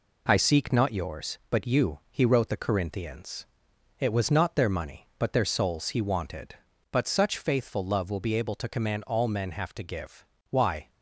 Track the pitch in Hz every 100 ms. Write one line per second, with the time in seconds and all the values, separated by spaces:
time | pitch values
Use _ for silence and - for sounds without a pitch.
0 | _ _ - 101 - 147 - 120 135 104
1 | 87 78 - - _ 113 120 131 101 -
2 | _ - 123 120 110 - - 104 85 101
3 | 82 73 - - - _ _ _ _ _
4 | 127 113 110 147 170 - 113 92 78 82
5 | _ _ 117 - 101 - 95 82 - 120
6 | 98 92 80 - - - _ _ _ 127
7 | - - 202 - - 139 - 104 92 101
8 | 90 98 110 110 110 104 113 120 110 107
9 | 101 113 120 101 95 82 92 - 90 82
10 | - - _ _ _ 131 107 78 - _